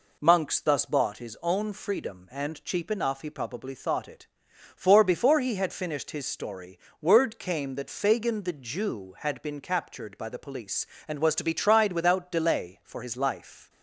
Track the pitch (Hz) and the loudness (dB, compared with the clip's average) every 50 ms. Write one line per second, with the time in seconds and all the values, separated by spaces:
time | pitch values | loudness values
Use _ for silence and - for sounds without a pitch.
0 | _ _ _ _ 147 156 175 170 156 - - - _ 156 147 131 - - 147 139 | _ _ _ _ 4 4 4 4 4 -2 -6 -2 _ 0 0 0 0 0 2 2
1 | 120 104 104 - 120 117 - - - 170 180 202 214 214 196 - - - 202 170 | 2 0 -2 -8 -12 -12 -12 -6 -2 -2 -2 0 -2 -4 -8 -8 -6 -4 -4 -4
2 | - 107 95 92 90 92 127 139 143 151 160 - _ - - 175 170 - 214 196 | -4 -8 -10 -10 -18 -12 -8 -6 -6 -6 -6 -10 _ -4 -4 -4 -2 -4 -4 -2
3 | 165 135 135 - - 151 - - 123 107 123 113 - 131 135 - - 170 151 127 | 0 -2 -2 -4 -8 -12 -6 -6 -6 -6 -6 -10 -8 -10 -12 -6 -4 -2 -2 -2
4 | 110 - 82 - - _ _ _ _ _ _ - - - - _ - 180 196 214 | -4 -8 -18 -18 -20 _ _ _ _ _ _ -20 -20 -20 -20 _ 6 8 8 8
5 | 214 180 175 147 - 262 311 294 254 254 220 185 190 180 - - 185 170 156 135 | 8 6 2 4 4 4 4 4 2 0 -2 -2 -2 -4 -4 -6 -6 -4 -4 -6
6 | - - - 147 131 - - - 139 107 98 92 90 90 95 _ - - _ _ | -6 -6 -8 -6 -6 -6 -8 -6 -6 -8 -6 -8 -10 -14 -16 _ -20 -20 _ _
7 | - 160 202 240 269 226 - _ - 185 175 151 143 135 131 131 139 - - - | 4 6 6 6 6 4 -4 _ -4 -2 -2 -2 -2 -4 -4 -6 -6 -8 -8 0
8 | - 208 220 240 208 233 226 208 180 180 165 143 127 113 123 175 220 202 131 104 | 4 4 4 4 2 -2 -2 -2 -4 -4 -6 -6 -10 -8 -4 -4 -2 -2 -4 -4
9 | 95 95 92 - - 151 135 123 - 151 147 143 - - 185 170 - - - - | -8 -12 -14 -6 -4 -4 -4 -4 -6 -8 -8 -8 -4 -2 -4 -4 -4 -6 -12 -10
10 | 117 104 98 - 110 113 117 120 - 139 135 127 107 98 - - - _ - - | -10 -10 -8 -8 -8 -8 -8 -8 -10 -8 -10 -10 -8 -6 -6 -6 -6 _ -14 -18
11 | - - 151 143 151 160 147 - 147 165 160 - - 208 220 220 220 202 175 170 | -8 -8 -2 2 2 2 2 2 -2 -2 -2 0 4 4 6 6 4 2 0 2
12 | 160 175 180 190 - _ - 165 160 165 151 113 92 87 95 _ _ - - 123 | 2 2 2 2 -2 _ -2 0 2 2 0 0 -2 -8 -14 _ _ -12 -10 -8
13 | 113 123 107 120 135 135 104 87 - - - - - _ _ _ | -8 -8 -4 -2 0 -2 -2 -4 -12 -20 -20 -20 -20 _ _ _